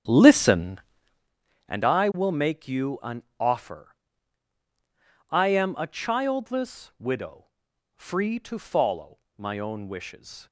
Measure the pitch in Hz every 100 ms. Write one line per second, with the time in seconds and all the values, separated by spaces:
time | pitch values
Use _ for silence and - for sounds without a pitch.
0 | - 120 262 - - 90 87 95 _ _
1 | _ _ _ _ _ _ _ 101 117 170
2 | 208 185 190 156 147 156 - 131 135 139
3 | 120 117 _ _ 117 120 - 76 - _
4 | _ _ _ _ _ _ _ _ _ _
5 | _ _ _ 175 190 196 190 - 139 -
6 | - 233 269 269 226 254 254 - - _
7 | 117 123 87 69 _ _ _ _ _ _
8 | - 180 208 233 - 226 - 170 117 87
9 | 76 73 _ - 101 104 104 110 98 92
10 | - - - - -